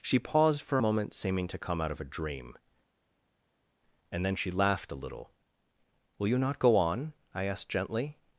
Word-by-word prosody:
She 130 - +3
paused 155 0 +4
for 135 -2 +1
a - - +5
moment, 110 -3 +1
seeming 95 -2 0
to - - -6
come 85 -2 -3
out 80 -1 -1
of 75 - -7
a - - -7
dream, 70 -6 -7 1.5
and 90 +2 -3
then 95 0 +1
she 95 -1 -2
laughed 100 -1 +1
a - - -5
little. 65 - -11 0.9
"Will 100 0 0
you 125 +2 +3
not 130 +1 0
go 120 -3 +7
on?" 105 - +1 0.2
I 95 +1 -2
asked 100 0 -3
gently. 115 +10 -2
100 Hz, 185 wpm, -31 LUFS, 90-130 Hz, 1.5 s, go